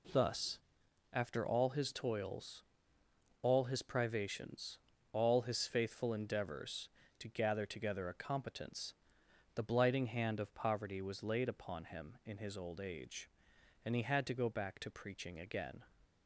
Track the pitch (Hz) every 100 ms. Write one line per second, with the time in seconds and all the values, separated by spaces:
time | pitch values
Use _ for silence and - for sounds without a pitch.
0 | - 139 117 - - - _ _ _ _
1 | _ 127 120 117 - 117 131 135 135 -
2 | 127 107 95 98 - - _ _ _ _
3 | _ _ _ _ 123 131 123 127 - 127
4 | 120 113 101 - - - - - _ _
5 | _ 110 117 123 123 117 - 120 113 -
6 | 123 107 107 104 98 71 - - - -
7 | - _ 113 - 107 107 104 107 107 98
8 | 90 - - 139 - - - - - -
9 | _ _ _ - _ - 113 120 127 135
10 | 123 120 113 107 107 - 113 107 104 95
11 | 95 95 107 113 123 - - 85 80 85
12 | 78 - - 104 104 95 87 85 98 80
13 | 62 - - _ - - - _ - 120
14 | 113 139 131 123 120 107 98 - - -
15 | 104 95 87 82 92 101 69 - - -
16 | - _